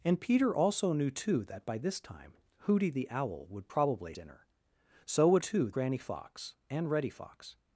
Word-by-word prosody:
And 175 +1 +2
Peter 250 -3 +3
also 200 -2 +3
knew 145 -2 0
too 135 - -1
that 95 +1 -13
by 115 -2 -4
this 190 +9 -3
time - - -18 0.3
Hooty 205 -2 +3
the 130 -4 -4
Owl 130 0 -4
would 100 +1 -13
probably 125 - 0
dinner. 80 -5 -17 0.6
So 155 +2 +5
would 185 0 +6
too 185 - 0
Granny 130 +2 -1
Fox - - -10
and 155 +3 -3
Reddy 150 -4 0
Fox. - - -16
145 Hz, 180 wpm, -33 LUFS, 120-185 Hz, 0.6 s, would